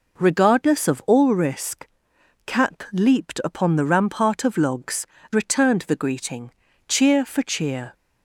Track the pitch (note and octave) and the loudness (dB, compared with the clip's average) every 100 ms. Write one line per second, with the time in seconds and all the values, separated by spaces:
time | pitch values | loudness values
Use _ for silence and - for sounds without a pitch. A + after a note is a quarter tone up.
0 | _ _ F#3 E3+ G3 A#3+ D4+ D4 - C3+ | _ _ 0 4 4 4 2 0 0 -2
1 | - B3 C#4 G3 D3+ C3 - - - _ | 2 4 4 2 -2 -4 -12 -12 -18 _
2 | _ _ _ _ - A#3 C4 - - F#3 | _ _ _ _ -6 -2 -2 -4 -8 0
3 | A3 B3+ - - - - F3+ D#3 C#3+ F3 | 2 2 0 -8 -8 -2 0 2 2 2
4 | G3+ - A3 G#3 C4 F#3+ D3 B2+ - - | 0 0 -2 0 -4 0 -2 -2 -8 -10
5 | - _ - G#3+ - - C4 G#3+ - D3+ | -12 _ -4 -4 -2 0 2 0 -2 -4
6 | C3+ B2+ - B2 A#2+ _ _ _ - - | -2 -6 -8 -12 -14 _ _ _ -6 2
7 | C4+ C#4+ B3+ - - - D3+ C3 B2 _ | 4 4 0 -4 -4 -4 -4 -6 -10 _
8 | _ _ | _ _